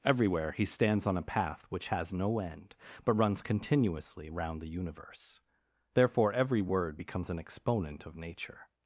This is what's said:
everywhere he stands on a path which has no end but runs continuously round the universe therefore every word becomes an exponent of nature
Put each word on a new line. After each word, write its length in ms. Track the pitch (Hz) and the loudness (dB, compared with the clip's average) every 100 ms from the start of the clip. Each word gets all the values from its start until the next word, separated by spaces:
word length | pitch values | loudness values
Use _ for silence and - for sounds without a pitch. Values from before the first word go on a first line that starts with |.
everywhere 480 | - 127 104 85 80 | 4 4 4 2 0
he 120 | - | 0
stands 400 | 104 - 110 104 | -2 2 2 4
on 100 | 101 | 2
a 60 | 92 | 0
path 460 | - 110 82 80 - | 0 -2 -2 -4 -8
which 200 | 92 - | -8 -4
has 220 | 92 85 | -4 -2
no 280 | 92 98 113 | -2 -2 -2
end 360 | 90 80 92 - - - | -4 -10 -16 -20 -20 -4
but 80 | - | 0
runs 300 | 110 107 101 | 4 4 2
continuously 880 | - 107 - 147 110 78 - - 78 | 0 -2 2 4 4 0 -8 -14 -10
round 280 | 85 82 80 | -6 -4 -6
the 100 | 80 | -6
universe 720 | 85 87 76 - - - - _ _ _ _ _ | -6 -6 -8 -16 -14 -14 -16 _ _ _ _ _
therefore 400 | - 127 - 107 | 4 6 6 4
every 280 | 117 131 117 | 4 2 2
word 360 | 95 95 85 | 4 2 0
becomes 340 | 78 - 101 85 | -4 -6 -4 -2
an 100 | 85 | -6
exponent 680 | - - - 117 78 73 85 | -6 -6 -2 0 -2 -8 -14
of 100 | |
nature 520 | 82 82 - - - - _ | -12 -12 -10 -12 -14 -20 _